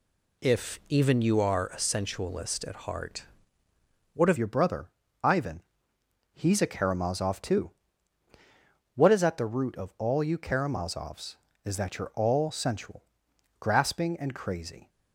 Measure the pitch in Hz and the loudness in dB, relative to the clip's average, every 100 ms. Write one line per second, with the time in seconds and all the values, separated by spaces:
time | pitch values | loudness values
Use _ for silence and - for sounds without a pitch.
0 | _ _ _ _ 135 117 - - _ 143 | _ _ _ _ 2 2 0 -14 _ 2
1 | 139 123 113 110 101 95 92 - - 107 | 4 4 4 4 4 0 -2 -4 -2 -2
2 | 101 - 90 87 87 - - - - 87 | -4 -6 -6 -6 -6 -6 -8 -10 -8 -8
3 | 85 - - _ _ _ _ _ _ _ | -8 -12 -18 _ _ _ _ _ _ _
4 | _ - 175 139 107 127 175 80 - _ | _ 2 4 4 2 2 2 0 -10 _
5 | _ _ 135 185 98 82 _ _ _ _ | _ _ 2 2 0 -10 _ _ _ _
6 | _ _ _ - 160 202 170 - 95 90 | _ _ _ 0 2 4 2 2 0 2
7 | 90 92 95 98 - 190 - _ _ _ | -2 0 -2 -2 0 -2 -2 _ _ _
8 | _ _ _ - _ _ _ _ _ - | _ _ _ -20 _ _ _ _ _ 4
9 | 170 214 175 - 113 123 127 - 95 _ | 6 6 2 0 -4 -2 -4 -6 -12 _
10 | 110 143 156 165 - 131 143 117 85 - | -2 -2 -2 -4 -2 -2 0 -4 -4 -6
11 | 80 80 - - _ _ 101 95 92 - | -10 -12 -16 -18 _ _ -8 -4 -4 -6
12 | 92 - 110 135 156 - 139 104 - - | -8 -2 0 2 -2 -4 -4 -4 -10 -18
13 | _ _ _ _ _ _ - 110 143 - | _ _ _ _ _ _ 2 2 2 -2
14 | 170 170 139 - - 87 85 - _ _ | -4 -2 -6 -6 -6 -6 -8 -16 _ _
15 | _ | _